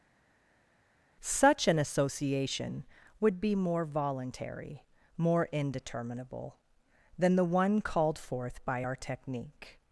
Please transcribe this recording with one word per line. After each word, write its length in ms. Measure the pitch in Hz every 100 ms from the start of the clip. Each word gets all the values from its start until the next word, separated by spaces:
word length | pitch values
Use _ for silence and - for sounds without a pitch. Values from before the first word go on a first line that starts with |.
| _ _ _ _ _ _ _ _ _ _ _ _
Such 480 | - - 269 302 -
an 100 | 156
association 1080 | 147 - 139 - 143 139 135 - 120 127 - - - -
would 200 | 220 180
be 160 | 214 196
more 300 | 180 170 160
voluntary, 1000 | 147 143 131 127 - 123 - - 143 _ _ _ -
more 320 | 165 170 170
indeterminable, 1040 | 147 143 131 - 120 117 120 127 120 127 - _ _ _ _ _ -
than 180 | 180 185
the 80 |
one 380 | 175 180 190 214
called 360 | - 170 156 156
forth 460 | - 127 123 -
by 220 | - 127
our 120 | 127 127
technique. 840 | - 127 - 123 139 _ - - _